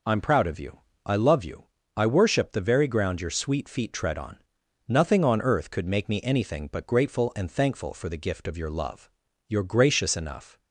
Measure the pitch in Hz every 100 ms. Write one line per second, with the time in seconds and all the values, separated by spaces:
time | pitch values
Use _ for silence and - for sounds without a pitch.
0 | - 107 - 147 87 76 65 - _ _
1 | - 104 123 156 87 - _ _ _ -
2 | 110 147 214 - - 110 95 127 147 117
3 | 98 87 85 - - 143 - - 113 -
4 | 85 78 69 - _ _ _ _ - 123
5 | 170 202 147 110 131 95 - - 87 101
6 | - 104 123 135 - 76 73 90 - 120
7 | 139 - 117 - 90 - 139 - 78 -
8 | 87 80 - 82 - 82 80 78 69 -
9 | _ _ _ _ _ 104 92 113 139 -
10 | 87 85 78 65 - _ _